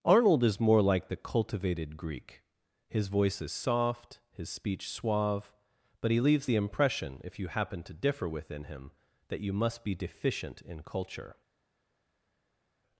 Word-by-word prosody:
Arnold 215 - +8
is 110 -4 +3
more 110 -1 +7
like 95 -2 +3
the 95 - -2
cultivated 90 -7 -2
Greek; 75 -4 -9 0.5
his 105 -2 0
voice 100 0 +2
is - - -6
soft, 120 -1 -1
his - - -9
speech 95 -2 -4
suave, 105 -2 -1 0.5
but 115 - +1
he 115 +1 +4
leaves 145 +2 +4
the 125 - +2
impression, 105 - +1
if - - -11
you - - -5
happen 85 - -3
to - - -14
differ 140 - -1
within 75 -1 -8
him, 70 -2 -13 0.3
that - - -5
you 100 -1 -2
must 115 +3 -1
be 100 -2 -2
deficient - - -4
in 80 -3 -12
culture. 95 +2 -7
100 Hz, 150 wpm, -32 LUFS, 85-115 Hz, 0.5 s, Arnold